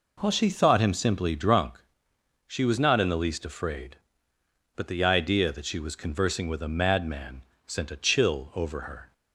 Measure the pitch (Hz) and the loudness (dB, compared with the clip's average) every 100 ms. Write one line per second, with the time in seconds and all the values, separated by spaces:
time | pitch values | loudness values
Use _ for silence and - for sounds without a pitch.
0 | _ - 208 - 214 - 160 110 107 90 | _ -4 -2 0 0 4 4 6 4 2
1 | 117 90 87 78 95 113 69 - _ _ | 0 0 0 0 4 4 2 -10 _ _
2 | _ _ _ _ _ - 127 113 147 120 | _ _ _ _ _ -2 0 2 4 4
3 | 92 82 85 80 78 - 85 73 65 - | 2 0 -2 -4 -10 -8 -6 -6 -12 -18
4 | _ _ _ _ _ _ _ - - 87 | _ _ _ _ _ _ _ -12 -8 0
5 | 92 92 80 101 85 76 73 87 76 - | 2 2 2 2 0 -2 -8 -6 -8 -8
6 | 87 73 95 - 85 76 78 80 90 95 | -6 -2 -2 -2 -4 -4 -4 0 2 2
7 | 82 69 67 65 - _ - - 76 76 | 0 -8 -10 -14 -18 _ -10 -8 -8 -4
8 | - - 110 71 69 - 80 73 65 - | 0 2 2 0 -8 -6 -6 -6 -12 -16
9 | - _ _ | -20 _ _